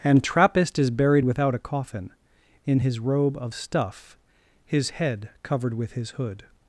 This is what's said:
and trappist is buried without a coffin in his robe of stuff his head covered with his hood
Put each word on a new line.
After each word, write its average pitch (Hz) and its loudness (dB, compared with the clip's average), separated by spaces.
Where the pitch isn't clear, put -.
and 139 6
trappist 180 2
is 135 2
buried 139 4
without 127 0
a 117 -6
coffin 123 -8
in 135 2
his 123 0
robe 139 0
of 120 -10
stuff - -6
his 143 -2
head 113 -6
covered 123 -4
with 113 -6
his 117 -8
hood 107 -8